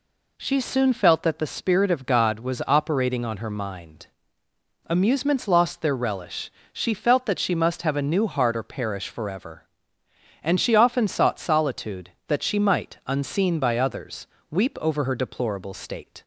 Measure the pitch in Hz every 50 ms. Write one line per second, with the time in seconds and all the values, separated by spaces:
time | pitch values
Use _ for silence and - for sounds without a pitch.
0 | _ _ _ _ _ _ _ _ - - 269 277 254 - - 262 269 262 240 -
1 | - 175 165 - - 165 156 - 156 - - - _ 185 180 185 202 185 175 135
2 | 127 - 131 120 117 110 110 107 117 127 127 117 - - 139 151 - - 151 135
3 | 127 127 127 120 120 117 107 92 117 110 104 104 101 98 95 90 85 80 78 78
4 | - _ _ _ _ _ _ _ _ _ _ _ _ _ _ _ _ - 170 180
5 | 190 220 269 269 - 285 285 262 - 214 180 170 175 156 - _ - 151 139 120
6 | 120 110 101 95 87 90 - - - - _ _ _ _ _ - - 233 214 -
7 | - 233 247 254 - - 240 - - - 175 165 165 170 170 - - 165 139 147
8 | 139 143 160 190 226 185 - 147 127 117 110 117 107 _ - - 123 110 101 98
9 | - - - - 110 101 95 95 - 85 80 82 _ _ _ _ _ _ _ _
10 | _ _ _ _ _ _ _ _ - 160 180 175 - - 226 214 233 247 - 254
11 | 226 190 - - 151 123 - - - - 156 156 156 143 120 - - 110 98 92
12 | 90 - _ _ _ - 151 139 - - - 208 208 208 170 120 113 _ - -
13 | _ - 135 139 139 - - 202 196 185 170 156 135 120 117 117 127 135 101 98
14 | 78 - - - - _ _ _ _ _ 147 175 226 262 _ - - 160 143 151
15 | 135 131 131 120 127 - - - 127 113 101 98 90 98 92 - - - 98 85
16 | 78 _ _ - _